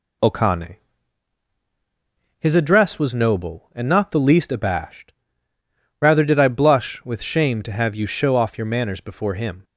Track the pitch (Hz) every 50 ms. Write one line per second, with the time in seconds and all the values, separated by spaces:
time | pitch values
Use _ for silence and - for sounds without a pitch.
0 | _ _ _ _ - 110 - - 113 101 90 85 82 69 - _ _ _ _ _
1 | _ _ _ _ _ _ _ _ _ _ _ _ _ _ _ _ _ _ _ _
2 | _ _ _ _ _ _ _ _ - 160 151 175 156 143 185 214 208 - - -
3 | 151 131 117 120 113 113 107 92 87 82 82 - _ _ _ 117 120 127 165 202
4 | 202 _ - 151 135 139 151 175 - - 135 110 - 101 90 82 85 - - -
5 | - _ _ _ _ _ _ _ _ _ _ _ _ _ _ _ _ _ _ _
6 | 147 151 160 151 151 143 151 139 143 131 120 120 143 151 143 123 - - - -
7 | _ 127 117 107 - - - 160 156 139 120 110 98 110 98 110 117 113 104 107
8 | 107 101 - - - 139 131 123 113 110 - - 113 110 117 120 120 104 92 -
9 | _ 104 92 - 107 104 92 95 117 107 87 92 101 _ _